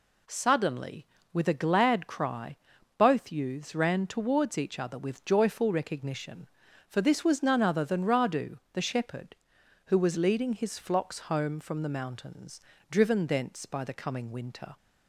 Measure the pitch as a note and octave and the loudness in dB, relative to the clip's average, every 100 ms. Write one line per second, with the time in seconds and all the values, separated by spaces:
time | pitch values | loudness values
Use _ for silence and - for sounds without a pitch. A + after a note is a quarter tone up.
0 | _ _ _ - A#3+ C4 F#3 B2 C3+ - | _ _ _ -2 2 4 2 -2 -8 -12
1 | - _ _ E3+ E3+ D3 D#3+ F#3 B3 A3+ | -18 _ _ 0 2 2 4 4 4 2
2 | - - C#3 A#2+ A#2 C#3+ _ _ _ _ | -2 -6 -4 -4 -10 -14 _ _ _ _
3 | A3+ C4+ - D#3 C3 C3+ D3+ D#3+ E3 F#3 | 6 6 0 -4 -4 -6 -8 0 2 2
4 | F#3+ - A3 C#4+ D4 - - - B2+ C3 | -2 -4 0 0 0 -2 -6 -6 -8 -6
5 | C3+ C3 - G3+ A3 - A3+ E3 - D3 | -8 -10 2 4 4 2 0 0 -2 -6
6 | C3+ C3 - - - _ _ - _ G3+ | -6 -8 -12 -16 -20 _ _ -20 _ 0
7 | G3+ D4+ E4 C#4+ C4+ C4 G3+ D#3+ C#3+ F3+ | 2 4 2 2 2 4 4 2 0 0
8 | F#3 A#3+ A#3+ D#3 B2 - _ F3+ - A#3+ | 2 2 2 0 -4 -12 _ -6 -2 -2
9 | A#3 - - - _ _ _ _ _ F#3+ | -4 -12 -14 -20 _ _ _ _ _ 2
10 | F3+ D#3+ F3 A3 B3+ A3 G#3+ - - F3+ | 2 2 2 2 -2 -2 -6 -6 -2 -2
11 | - - - D#3 D3 D3+ - D#3 D3+ C#3 | -2 -14 -2 -2 0 -4 -6 -4 -4 -4
12 | B2+ B2 C3 - B2+ - - _ _ F#3 | -6 -10 -14 -16 -18 -18 -20 _ _ 2
13 | A3 A3 D3+ C#3+ B2+ - - C#3 C3 - | 4 4 2 0 -2 -12 -8 -8 -6 -6
14 | D3 B2+ A#2 A#2+ B2 - C3+ C#3+ _ _ | -6 -6 -6 -8 -10 -12 -16 -18 _ _